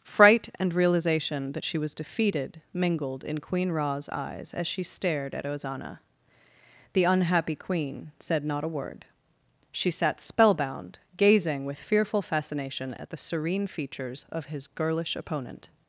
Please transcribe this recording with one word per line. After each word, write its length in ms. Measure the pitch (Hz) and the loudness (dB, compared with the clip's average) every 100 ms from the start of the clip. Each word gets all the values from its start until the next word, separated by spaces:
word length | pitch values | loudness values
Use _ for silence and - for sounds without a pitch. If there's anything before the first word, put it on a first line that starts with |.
Fright 460 | - - 208 226 - - | -8 8 10 10 2 -2
and 140 | 185 | 0
realization 800 | 170 180 175 165 160 - 147 135 | 4 4 4 2 0 0 -4 -4
that 120 | 147 | -6
she 140 | - 160 | -4 -2
was 160 | 147 | -2
defeated 680 | - 151 - 220 165 131 160 _ | -4 -6 0 0 0 -6 -12 _
mingled 500 | 175 180 165 135 131 | -2 0 0 -2 -6
in 140 | - 151 | -6 -6
Queen 320 | - 180 180 | -2 -2 0
Ra's 380 | 160 147 139 147 | 0 0 -2 -4
eyes 420 | - 139 - - | -6 -6 -8 -8
as 120 | - 170 | -6 -4
she 160 | - | -4
stared 520 | 175 - 185 147 139 | -6 -4 -2 -2 -4
at 100 | 139 | -6
Ozana. 540 | 143 147 139 131 127 - _ _ _ _ _ _ _ - _ | -6 -6 -6 -8 -10 -14 _ _ _ _ _ _ _ -20 _
The 120 | 196 | 2
unhappy 520 | 175 185 170 175 160 151 | 4 4 4 2 0 -6
Queen 560 | - 180 139 127 156 _ | -2 -2 -2 -6 -14 _
said 240 | - 160 | -2 0
not 200 | 147 147 | 0 -2
a 40 | 160 | -2
word. 380 | 156 - - - _ _ _ _ _ _ | -4 -8 -12 -20 _ _ _ _ _ _
She 180 | - 185 | -2 -2
sat 300 | - 160 - | 2 0 0
spellbound, 760 | - - 226 160 139 139 175 - _ - | -6 6 6 6 -2 -4 -12 -16 _ 2
gazing 480 | 202 214 165 139 | 6 6 4 -2
with 140 | 139 143 | -4 -8
fearful 440 | - 214 214 208 | 0 0 2 -2
fascination 720 | - 156 - 147 135 - 135 | 0 -4 -2 -6 -6 -6 -8
at 160 | 123 147 | -8 -10
the 60 | 160 | -8
serene 500 | - 165 156 190 202 | -4 -2 -2 -2 -4
features 600 | - 139 - 127 127 - | -6 -8 -6 -6 -6 -6
of 160 | 165 143 | -8 -6
his 200 | 151 - | -8 -8
girlish 500 | - 160 160 165 - | -2 0 0 -2 -6
opponent. 520 | - 151 120 - - _ | -4 -6 -4 -12 -16 _